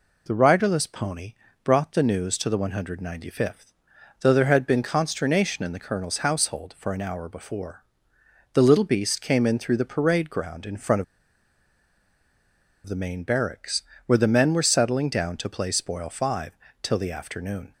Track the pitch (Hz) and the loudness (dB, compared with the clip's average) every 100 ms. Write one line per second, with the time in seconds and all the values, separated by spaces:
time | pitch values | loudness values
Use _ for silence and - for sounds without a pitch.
0 | _ _ - 110 131 180 208 165 - - | _ _ -6 6 6 6 2 0 -4 -6
1 | 98 85 95 - _ _ - 131 151 - | -8 -6 -12 -16 _ _ 2 2 2 0
2 | 131 98 90 - 117 107 98 101 90 87 | 2 0 -2 -4 -2 -2 -2 -4 -6 -8
3 | 90 85 80 - 113 - _ _ _ _ | -8 -10 -12 -6 -6 -6 _ _ _ _
4 | - _ 131 131 135 143 131 123 123 156 | -20 _ 4 4 6 4 4 0 2 -2
5 | 160 - 135 175 190 - 87 87 - 101 | -2 -4 0 2 0 -4 -6 -8 -6 -6
6 | 87 - 147 151 - - 87 - 101 95 | -4 -4 -2 0 -2 -4 -12 -8 -6 -6
7 | 98 90 85 85 - 107 87 - _ _ | -6 -8 -10 -14 -10 -8 -8 -14 _ _
8 | _ _ _ _ _ - 127 151 202 107 | _ _ _ _ _ 4 8 6 4 0
9 | 101 - - 131 117 117 - 120 123 - | 0 -6 0 2 2 0 0 -2 0 0
10 | 151 170 160 - 82 82 101 101 - 104 | 0 0 -2 -6 -8 -12 -10 -10 0 0
11 | 92 _ _ _ _ _ _ _ _ _ | 0 _ _ _ _ _ _ _ _ _
12 | _ _ _ _ _ _ _ _ 95 92 | _ _ _ _ _ _ _ _ -8 -6
13 | 90 90 87 123 104 - - - _ - | -4 -6 -2 -2 -2 -6 -8 -8 _ -18
14 | - 120 113 120 143 165 - - 120 127 | 2 4 6 4 4 2 2 2 2 0
15 | 143 110 85 87 - - 92 - - 87 | -2 -2 -4 -6 -10 -6 -4 -4 -6 -8
16 | 85 - 135 107 78 _ - _ - 104 | -8 -4 -4 -4 -8 _ -20 _ -4 -2
17 | 92 78 - - 92 101 - _ | -2 -6 -10 -10 -8 -8 -10 _